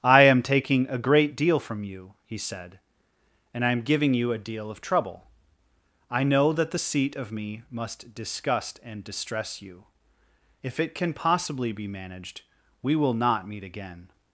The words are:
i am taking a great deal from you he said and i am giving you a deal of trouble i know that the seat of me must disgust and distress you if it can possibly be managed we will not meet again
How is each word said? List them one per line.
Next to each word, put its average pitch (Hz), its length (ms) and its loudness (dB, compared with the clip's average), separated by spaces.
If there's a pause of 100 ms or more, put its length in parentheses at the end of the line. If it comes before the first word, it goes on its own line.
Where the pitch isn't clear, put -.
i 131 200 10
am 131 180 8
taking 135 480 2
a 131 80 -4
great 143 380 4
deal 156 240 2
from 107 240 -8
you 95 300 -12 (120)
he 113 120 -10
said 90 420 -12 (720)
and 120 100 -2
i 123 80 4
am 120 100 0
giving 143 320 2
you 120 180 2
a 113 60 -2
deal 107 340 -8
of 104 100 -12
trouble 104 460 -2 (840)
i 123 140 0
know 139 300 4
that 160 180 -2
the 170 80 -4
seat 139 380 -2
of 113 160 -8
me 107 380 -8
must 113 440 -12
disgust - 720 -4
and 107 200 -12
distress - 580 -8
you 92 220 -18 (800)
if 131 160 -6
it 160 160 -4
can 170 180 -4
possibly 147 580 -2
be 101 160 -8
managed 92 540 -12 (400)
we 143 140 0
will 139 180 2
not 113 340 0
meet 104 160 -10
again 90 460 -14 (240)